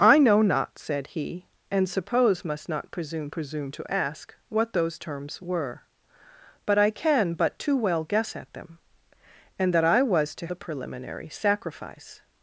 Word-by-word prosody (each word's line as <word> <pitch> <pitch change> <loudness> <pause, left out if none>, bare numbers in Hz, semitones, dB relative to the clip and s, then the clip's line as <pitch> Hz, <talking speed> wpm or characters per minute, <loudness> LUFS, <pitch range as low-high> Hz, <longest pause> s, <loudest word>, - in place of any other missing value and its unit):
I 215 +6 +11
know 220 -8 +7
not, 205 -3 +1
said 145 -2 -4
he, 175 +3 -6 0.2
and 190 -1 +2
suppose 200 +2 +2
must 150 -2 -5
not 155 -4 -4
presume 160 -3 -5
presume 150 -2 -5
to - - -9
ask, 150 -7 -2
what 225 +1 0
those 165 -2 0
terms 145 -2 -8
were. 175 -8 -4 0.8
But 205 0 +4
I 205 0 +6
can 215 - +2
but - - 0
too 285 -2 +1
well 180 -9 +1
guess 215 +7 -1
at - - -11
them; 165 -1 -14 0.8
and 185 -1 +3
that 165 -2 +4
I 225 +10 +6
was 170 - +2
to 170 - -8
the 180 - -4
preliminary 135 -4 -8
sacrifice. 205 +7 -3
175 Hz, 165 wpm, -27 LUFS, 155-210 Hz, 0.8 s, I